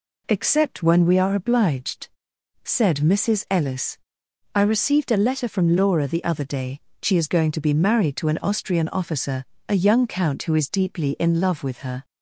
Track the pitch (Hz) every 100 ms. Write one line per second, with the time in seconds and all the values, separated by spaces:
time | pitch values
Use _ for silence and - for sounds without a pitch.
0 | _ _ - 208 - 302 311 - 160 175
1 | 170 185 190 196 240 240 196 131 - -
2 | - _ _ _ _ _ - - 208 143
3 | 151 202 - 214 - 190 143 131 - -
4 | _ _ _ _ _ 202 202 214 - 285
5 | - 202 214 262 233 - 170 175 196 170
6 | 139 165 180 156 139 139 131 139 _ -
7 | - 180 156 170 160 151 151 147 190 233
8 | 160 - 156 156 190 208 - 175 160 185
9 | 175 147 - 131 - - - 202 196 240
10 | 247 185 170 135 - 156 147 196 185 -
11 | 143 147 170 165 185 170 135 127 131 127
12 | - _